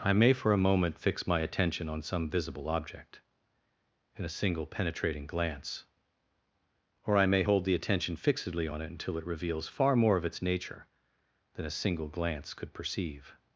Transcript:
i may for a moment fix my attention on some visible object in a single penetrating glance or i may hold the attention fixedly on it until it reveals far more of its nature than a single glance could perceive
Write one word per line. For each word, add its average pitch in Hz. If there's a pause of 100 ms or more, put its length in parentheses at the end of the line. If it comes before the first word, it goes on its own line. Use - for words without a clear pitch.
i 98
may 113
for 110
a 98
moment 92
fix -
my 85
attention 82
on 78
some 82
visible 76
object - (960)
in 98
a 82
single 82
penetrating 78
glance 80 (1200)
or 104
i 98
may 95
hold 98
the 92
attention 90
fixedly 85
on 76
it 80
until 82
it 80
reveals 82
far 135
more 110
of 82
its -
nature - (680)
than 80
a 76
single 80
glance 80
could -
perceive 80 (180)